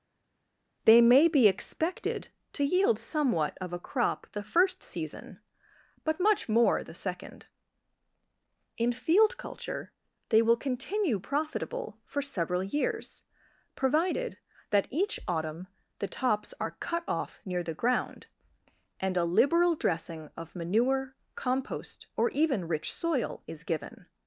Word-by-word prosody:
They 225 +1 +9
may 250 +7 +7
be 275 -9 +6
expected 320 - 0 0.3
to 285 - 0
yield 380 +9 +3
somewhat 250 - +2
of 180 -1 -5
a 175 - -3
crop 240 +7 -2
the 205 - -4
first 370 - +2
season, - - -4 0.6
but 315 +2 -1
much 420 - +2
more 230 +2 +3
the - - -12
second. - - -5 1.3
In 235 +1 +2
field 400 - +3
culture - - -7 0.4
they 220 0 +6
will 230 +1 +4
continue 270 - -1
profitable 310 - -4
for 285 - -3
several 180 - +1
years, 200 +10 -2 0.5
provided 330 - 0 0.3
that 200 -2 +3
each 390 +10 0
autumn 160 +1 -3 0.3
the 200 - -2
tops 210 -2 0
are - - -4
cut 340 0 -3
off - - -3
near 180 -1 -2
the 165 -1 -4
ground 245 +9 -1 0.7
and 190 -1 -1
a 175 - +2
liberal 335 - +3
dressing 160 - -1
of 165 +2 -10
manure, 255 +10 0 0.2
compost 260 +1 -3
or 470 - +2
even 270 - +1
rich 160 -2 -1
soil 330 -8 -1
is 165 0 -4
given. 165 -2 -5
250 Hz, 130 wpm, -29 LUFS, -, 1.3 s, They